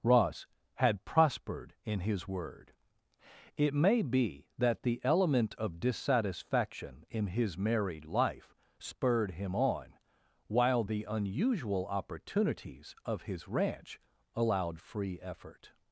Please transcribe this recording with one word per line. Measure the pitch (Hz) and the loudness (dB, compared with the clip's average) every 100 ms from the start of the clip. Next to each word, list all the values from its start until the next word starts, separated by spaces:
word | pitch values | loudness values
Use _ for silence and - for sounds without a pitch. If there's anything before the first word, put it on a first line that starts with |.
Ross | 117 123 85 - - _ _ | 6 6 6 -2 -16 _ _
had | - 127 104 | 0 0 2
prospered | - 160 156 - - 76 - - | 0 4 4 2 -8 -8 -10 -10
in | - 104 | -4 -2
his | 95 98 95 | 0 -2 -2
word. | 95 78 - - _ _ _ _ _ - - - - | -6 -6 -10 -20 _ _ _ _ _ -20 -20 -16 -2
It | 147 | 0
may | 143 175 240 | 4 4 4
be | 147 127 113 71 - - | 2 2 2 -2 -16 0
that | 131 143 | 0 2
the | 123 120 | 0 0
element | 127 175 180 131 110 | 2 2 4 4 2
of | - 107 85 | -2 -6 0
dissatisfaction | 123 117 - 123 104 87 - 127 110 - 71 65 - | -2 -2 0 2 2 -4 -2 0 0 -6 -12 -12 -6
in | 113 101 | -2 0
his | 98 110 85 | 0 0 0
married | 104 117 98 80 73 | 0 2 0 -4 -2
life | 101 127 71 - _ _ _ | 0 0 -2 -16 _ _ _
spurred | - - 127 117 101 | -16 -2 2 2 0
him | 82 98 | -2 -2
on, | 95 131 80 64 - _ _ _ _ _ | 0 0 -2 -8 -20 _ _ _ _ _
while | 110 123 123 | 2 4 2
the | 104 107 107 | 2 -2 -2
unusual | 110 98 104 247 208 117 95 92 | -2 -2 0 0 0 0 -2 0
opportunities | 98 - 82 - 202 202 107 - 67 - - | -4 -4 -12 -4 0 0 -2 -10 -14 -18 -12
of | - 104 | -6 -6
his | - 90 - | -4 -8 -4
ranch | 117 190 - - - _ _ _ | -2 -2 -4 -14 -18 _ _ _
allowed | - 117 98 87 82 | -2 0 2 0 -6
free | - 107 98 87 | -8 -4 -4 -4
effort. | 90 85 87 - - _ _ | -8 -10 -14 -18 -20 _ _